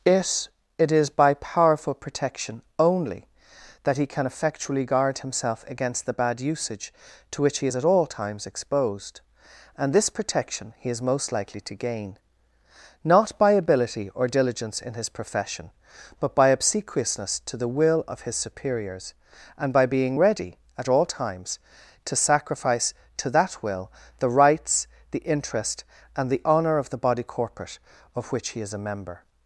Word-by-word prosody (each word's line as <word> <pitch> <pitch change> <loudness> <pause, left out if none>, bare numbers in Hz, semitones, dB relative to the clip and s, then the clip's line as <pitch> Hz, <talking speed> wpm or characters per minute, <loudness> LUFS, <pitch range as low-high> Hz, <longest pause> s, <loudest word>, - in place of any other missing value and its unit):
It 185 0 +3 0.3
it 160 -1 +4
is 155 -3 +4
by 145 -1 +6
powerful 155 -1 +3
protection 135 -6 -7 0.2
only, 170 0 +2 0.6
that 140 -1 +1
he 145 -1 0
can 145 0 -3
effectually 140 0 -2
guard 135 +1 +1
himself 125 -4 -3
against 125 -2 -4
the 125 - -1
bad 120 0 -1
usage 140 -7 -4 0.4
to 145 - -4
which 145 0 +2
he 135 - -1
is 130 -1 -1
at 125 - -4
all 180 -4 +5
times 105 -4 -7
exposed; 100 -1 -3 0.5
and 140 0 -1
this 205 +2 +5
protection 115 - -4
he - - -8
is 120 0 -4
most 130 +2 -1
likely 105 0 -5
to - - -10
gain, 105 -2 -7 0.9
not 190 +7 +6
by 205 -1 +8
ability 120 - +2
or 125 +6 -1
diligence 120 -4 -1
in 125 -1 -11
his 115 -2 -5
profession, - - -6 0.5
but - - -3
by 135 -1 +8
obsequiousness 205 +10 +1
to - - -9
the 120 0 -3
will 160 +5 +3
of - - -10
his 120 -2 -5
superiors, 105 -9 -5 0.4
and 140 -2 -3
by 135 -2 +7
being 130 +2 0
ready, 190 - +2 0.2
at - - -5
all - - +5
times, 90 -1 -6 0.5
to - - -4
sacrifice 145 -5 +2 0.2
to - - -3
that 170 +5 +2
will 100 -2 -5 0.3
the 130 - +1
rights, 140 - +5 0.2
the - - -5
interest, 145 -9 -2 0.3
and 135 -2 -2
the 135 - -1
honour 160 0 +4
of 140 -4 -2
the 130 - -7
body 120 -1 +1
corporate, 120 -1 -7 0.4
of - - -7
which - - -3
he 115 - -8
is 105 -1 -8
a 105 0 -8
member. 100 -4 -9
130 Hz, 165 wpm, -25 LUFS, 115-150 Hz, 0.9 s, by